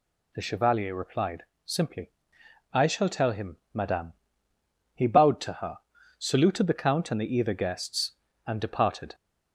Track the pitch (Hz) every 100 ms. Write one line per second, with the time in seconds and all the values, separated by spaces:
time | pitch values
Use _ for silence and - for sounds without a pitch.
0 | _ _ _ - - 101 120 117 98 92
1 | 90 - 95 85 - _ - - 160 -
2 | - _ _ _ - _ _ 127 156 -
3 | 190 - 131 104 95 80 _ 113 98 90
4 | 82 - _ _ _ _ _ _ _ _
5 | 123 127 151 123 - - 82 - _ _
6 | _ _ - 135 175 - 175 - 139 143
7 | - 107 110 123 113 95 90 90 - -
8 | - _ _ _ - 113 110 - 107 -
9 | - - _ _ _